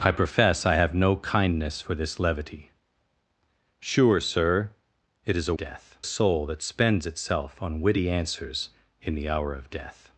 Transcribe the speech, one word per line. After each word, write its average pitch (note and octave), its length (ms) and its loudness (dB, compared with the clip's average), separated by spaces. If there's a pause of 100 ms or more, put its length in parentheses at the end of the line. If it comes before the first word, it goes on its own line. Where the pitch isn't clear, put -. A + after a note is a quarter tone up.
"I G2 60 6
profess F#2 560 2
I F2 100 4
have E2+ 200 2
no F#2+ 200 4
kindness F2 640 -2
for - 160 -6
this D#2+ 280 -4
levity. D#2+ 500 -4 (1080)
Sure, A2+ 400 4
sir, F#2 500 0 (540)
it G2 100 0
is E2+ 140 -2
a E2+ 80 0
death - 500 -14
soul F2 400 0
that D2+ 160 -8
spends G#2+ 440 0
itself D#2+ 560 -4
on D#2+ 180 -6
witty F#2 300 2
answers - 580 -4 (320)
in - 140 -4
the D2+ 160 -4
hour D2+ 240 -2
of C#2+ 160 -14
death." - 480 -14